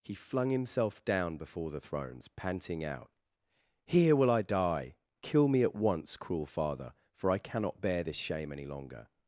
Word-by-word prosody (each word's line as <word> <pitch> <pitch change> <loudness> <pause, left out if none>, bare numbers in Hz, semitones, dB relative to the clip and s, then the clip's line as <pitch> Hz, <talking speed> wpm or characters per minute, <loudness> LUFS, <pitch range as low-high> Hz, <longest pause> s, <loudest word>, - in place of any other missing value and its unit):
He 100 - -9
flung 130 +4 -1
himself 125 -5 0
down 90 -4 0
before 80 +1 -8
the 75 -1 -7
thrones, 65 -4 -7
panting 90 -3 -5
out, 70 -5 -7 0.7
"Here 170 -3 +7
will 135 -3 +6
I 115 -2 +4
die; 90 - -1 0.3
kill 145 -1 +5
me 135 -2 +4
at - - +2
once, 105 -7 +1
cruel 80 -4 -4
father, 75 -5 -4 0.2
for 95 - -1
I 95 - +4
cannot 110 0 -4
bear 90 -4 0
this 80 -3 -3
shame 75 -1 -2
any 70 0 -9
longer." 70 -2 -12
90 Hz, 175 wpm, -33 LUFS, 75-110 Hz, 0.7 s, Here